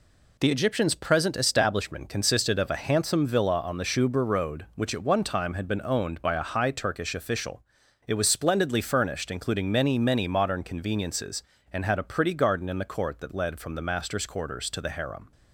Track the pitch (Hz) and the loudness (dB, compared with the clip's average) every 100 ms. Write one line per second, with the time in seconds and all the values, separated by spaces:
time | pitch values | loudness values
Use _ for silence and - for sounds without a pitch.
0 | _ _ - _ 139 135 208 - 185 - | _ _ -20 _ 2 4 0 2 0 0
1 | - 160 175 131 127 117 107 101 - - | 2 2 4 0 2 4 4 2 -4 -10
2 | - 101 - 123 - 98 92 - - 151 | -6 0 2 2 2 2 0 -2 2 2
3 | - 165 139 120 98 87 87 90 90 127 | 4 2 4 4 4 2 0 -4 0 2
4 | 127 131 120 101 80 76 - - 110 87 | 4 2 2 2 0 -4 -10 -4 -4 -2
5 | 113 208 - 101 87 90 92 101 95 127 | 2 2 2 0 0 -2 -2 -2 0 0
6 | 87 82 87 82 76 113 127 135 101 87 | 0 -2 0 0 -2 0 0 0 -4 -4
7 | 85 92 - 117 - - _ _ _ _ | -6 -6 -4 -4 -4 -10 _ _ _ _
8 | - 107 104 - 151 190 170 120 - 131 | -4 0 2 2 2 2 2 0 2 0
9 | 98 69 - 90 - 101 95 113 139 127 | 2 -2 -6 -4 -2 0 2 2 2 2
10 | 117 123 87 95 98 90 85 87 98 107 | 2 2 2 2 2 0 -4 -6 -2 -2
11 | 90 - - - _ _ _ 92 98 95 | -2 -4 -6 -10 _ _ _ -4 0 -2
12 | - - 160 165 123 92 92 92 95 - | -2 0 0 4 2 2 -2 -2 -4 -2
13 | 85 73 76 95 85 82 90 80 85 90 | -4 -4 -8 -2 -2 -4 -8 -4 -2 -4
14 | - 104 - 98 78 64 - - 80 78 | -4 -6 -4 -6 -6 -6 -6 -6 -6 -6
15 | 69 50 - _ _ | -8 -8 -16 _ _